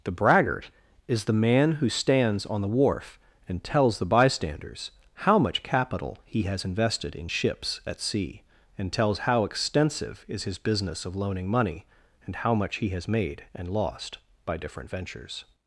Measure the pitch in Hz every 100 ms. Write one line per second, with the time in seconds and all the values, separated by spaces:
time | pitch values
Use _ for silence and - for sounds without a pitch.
0 | - 87 107 185 113 60 - _ _ _
1 | - 117 - 110 113 123 151 151 127 -
2 | - 135 120 101 - 104 101 117 135 -
3 | - - _ _ - 87 - 147 131 107
4 | 90 110 135 - 80 71 - - - _
5 | _ - - 214 104 - - 131 127 90
6 | 67 - _ 110 98 98 98 92 113 -
7 | 76 - 80 - 113 - - - - -
8 | - 107 85 - _ _ _ - 92 -
9 | 107 98 - 120 101 - - 143 151 -
10 | - - - 101 101 92 110 107 95 -
11 | 92 92 101 92 92 117 104 - _ _
12 | _ _ - 98 117 110 98 - 107 90
13 | 95 110 82 71 - - 90 104 90 -
14 | - - _ _ - 80 76 - 65 92
15 | 90 - - - - _